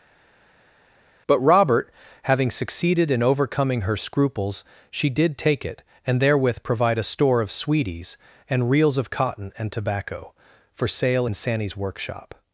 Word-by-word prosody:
But - - +4
Robert - - +4 0.3
having 135 -2 +2
succeeded 170 +2 +2
in 120 -3 +1
overcoming 135 -2 0
her 110 +2 -2
scruples, 100 -5 -2 0.3
she 145 - 0
did 155 +2 0
take 150 -2 0
it, - - -9 0.2
and 125 0 +1
therewith 130 -6 +2
provide 120 -2 0
a 110 - -1
store 125 +1 +3
of 100 -3 -4
sweeties, 95 - -1 0.3
and 125 -1 0
reels 145 0 +4
of 130 -5 -3
cotton, 105 -7 -4
and 110 -2 -5
tobacco, 100 -3 -6 0.4
for - - -3
sale 125 -1 +1
in 120 -4 -2
Sanny's 110 -3 -1
workshop. 100 -1 -8
125 Hz, 145 wpm, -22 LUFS, 110-140 Hz, 0.4 s, But